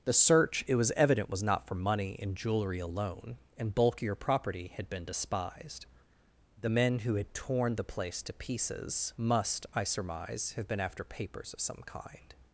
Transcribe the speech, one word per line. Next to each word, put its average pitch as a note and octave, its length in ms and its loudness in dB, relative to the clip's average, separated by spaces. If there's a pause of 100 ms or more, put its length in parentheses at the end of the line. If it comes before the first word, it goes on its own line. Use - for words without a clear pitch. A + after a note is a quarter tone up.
The B2+ 100 2
search, - 540 6
it C3+ 80 4
was A#2 160 4
evident, C3+ 380 4
was F#2+ 140 -2
not G#2 240 2
for - 80 -4
money G2 440 0
and G2 160 -2
jewelry G#2 440 0
alone, F#2+ 580 -4 (180)
and A2 200 -4
bulkier A#2 400 4
property F#2 600 -2
had G2+ 140 -6
been F#2 160 -6
despised. - 800 -6 (760)
The A2+ 100 -2
men B2 320 4
who A2 160 0
had G2+ 180 -2
torn B2 420 0
the G#2+ 80 -4
place - 400 -6
to - 100 -8
pieces - 840 -6
must, A#2 560 0
I A2 100 0
surmise, F#2 680 -4
have A2 140 -6
been G#2 120 -2
after F#2 240 -4
papers - 500 -10
of - 100 -12
some - 240 -6
kind. - 500 -14 (180)